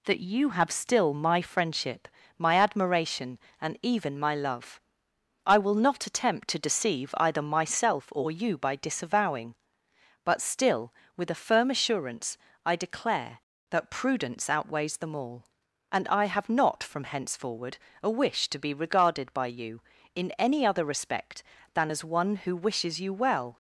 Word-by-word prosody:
"That 200 - +2
you 235 +10 0
have 170 -2 +2
still 220 -12 +3
my 165 +4 +2
friendship, 155 -9 -2 0.3
my 165 0 +4
admiration, 180 - +2 0.2
and 155 0 -5
even 200 -12 -1
my 150 0 +1
love, 140 -4 -5 0.6
I 200 +2 +9
will 205 0 +1
not 255 +2 +3
attempt 235 +1 -1
to 165 -3 -1
deceive 145 - +1
either 160 -2 +2
myself 155 - +1
or 160 - -2
you 195 +3 -2
by 135 0 -1
disavowing; 155 - -1 0.7
but - - +3
still, 115 +1 +1 0.2
with 175 -1 -5
a 170 - -5
firm 225 +3 +5
assurance, 200 - 0 0.3
I 170 - +3
declare, 180 +5 -4 0.3
that - - -1
prudence 250 - -2
outweighs 150 0 -1
them 165 -2 -8
all; 120 -5 -9 0.5
and 195 -1 +1
I 205 - +4
have 205 +1 -2
not, 270 +4 +3
from 150 -2 -7
henceforward, 125 -2 -6 0.3
a 205 - 0
wish 255 +4 +2
to 145 - -3
be 145 0 -3
regarded 165 -3 +2
by 130 -2 -1
you, 115 -1 -10 0.3
in 180 +1 -3
any 260 +1 +3
other 185 -5 +2
respect 145 -2 -4 0.3
than 160 -2 +1
as 155 +2 -4
one 175 +5 0
'who 180 -2 -4
wishes 175 -4 -1
you 195 +1 -4
well. 200 - 0
170 Hz, 155 wpm, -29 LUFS, 145-205 Hz, 0.7 s, I